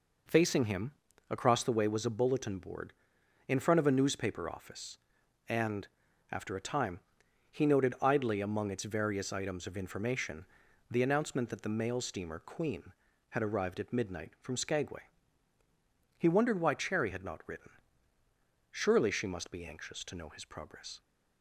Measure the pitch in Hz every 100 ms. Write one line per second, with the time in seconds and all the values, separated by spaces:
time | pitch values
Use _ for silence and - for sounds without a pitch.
0 | _ _ - 160 170 160 110 92 123 _
1 | _ _ _ 117 127 117 - 110 107 107
2 | 117 107 127 131 - 95 87 85 82 _
3 | _ _ _ _ - 131 - 165 143 131
4 | 139 - 110 - 82 - - - - -
5 | _ _ _ _ - 113 110 104 92 _
6 | _ _ _ 98 - 95 - 147 113 110
7 | _ _ _ _ _ - 147 139 131 -
8 | 135 143 120 101 104 107 104 95 107 107
9 | 107 98 95 98 98 90 95 95 92 95
10 | 113 127 - 80 - - _ _ _ 120
11 | 127 147 151 135 120 110 107 110 117 123
12 | - 104 85 80 - - 160 98 - -
13 | _ _ _ 120 107 104 92 92 98 120
14 | 107 87 80 _ - 127 - 151 135 -
15 | - _ _ _ _ _ _ _ _ _
16 | _ _ 165 180 240 196 160 135 - 185
17 | 113 95 92 80 - 80 - - _ _
18 | _ _ _ _ _ _ _ - - 226
19 | 113 - 101 87 - 87 87 80 - -
20 | - 87 80 - - - 76 - - -
21 | _ _ _ _